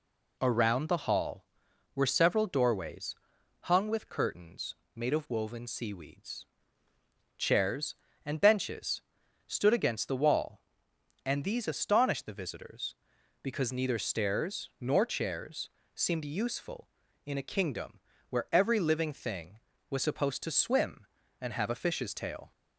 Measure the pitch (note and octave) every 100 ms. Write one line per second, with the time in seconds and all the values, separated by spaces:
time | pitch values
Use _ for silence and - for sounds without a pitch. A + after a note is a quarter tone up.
0 | _ _ _ _ C3 A#2 A2+ B2 D#3+ F3
1 | - G2+ D#2+ - _ _ _ _ _ -
2 | C3+ - E3+ F3 - C3+ B2 G2+ D#2+ E2+
3 | - - _ _ _ _ - F3+ G#3+ A3
4 | - - A#2 - E2 F#2 - - _ A2+
5 | A#2+ D3+ - A#2 A2 A#2 A#2+ - A2 F#2+
6 | D2+ - - - - _ _ _ _ _
7 | _ _ _ _ - A#2 F#2+ C3 - -
8 | _ _ D3 D3+ G3+ G#3+ - - - -
9 | _ _ _ _ _ - G3+ A3+ C3+ A2+
10 | - C3 D3 A2 - - _ _ _ _
11 | _ _ - C#3 D3+ A#3 - - - G#3
12 | B3 D#3 - G2+ F#2 - - - - -
13 | _ _ _ _ C#3 - A#2+ B2+ B2+ A2+
14 | - - G2+ G#2 E3 - - _ A#2+ D3+
15 | A#3 - G#2 E2+ F#2 - - _ _ -
16 | - E3 D3 D#3+ A#3+ - - - - _
17 | _ _ - C#3 - - F3 G2+ D#2+ -
18 | _ _ _ B2 - E3+ G3+ A3+ D#3+ D#3
19 | D#3+ C#3+ A#2+ F#2+ E2+ G#2+ _ _ _ C3+
20 | - - C#3+ - - - - B3+ A2+ -
21 | - _ _ _ B2 A2 G#2+ A#2+ F3 -
22 | A2+ - F#2 D2+ - _ _